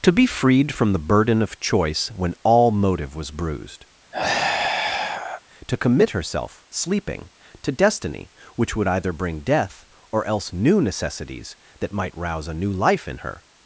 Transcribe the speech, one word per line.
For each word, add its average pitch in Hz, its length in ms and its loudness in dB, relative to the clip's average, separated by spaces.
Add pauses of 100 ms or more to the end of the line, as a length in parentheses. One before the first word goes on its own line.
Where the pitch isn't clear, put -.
To 185 80 8
be 226 140 6
freed 135 480 4
from 107 200 2
the 78 120 -2
burden 110 380 4
of - 160 -6
choice 82 560 0
when 87 260 -2
all 117 300 6
motive 92 440 0
was 78 140 -8
bruised, 76 560 -6 (1800)
to 127 80 0
commit 131 360 2
herself, - 580 -6
sleeping, 165 640 -6 (300)
to 147 100 -2
destiny 131 600 0 (240)
which 113 220 0
would 101 100 2
either 92 240 0
bring 80 300 -4
death 113 440 -2 (240)
or 110 160 0
else 104 280 -2
new 139 260 4
necessities 73 800 -4 (220)
that 98 120 -4
might 95 240 -4
rouse 82 320 -6
a 82 60 -6
new 95 180 -2
life 113 360 0
in 65 100 -8
her! 50 260 -12 (220)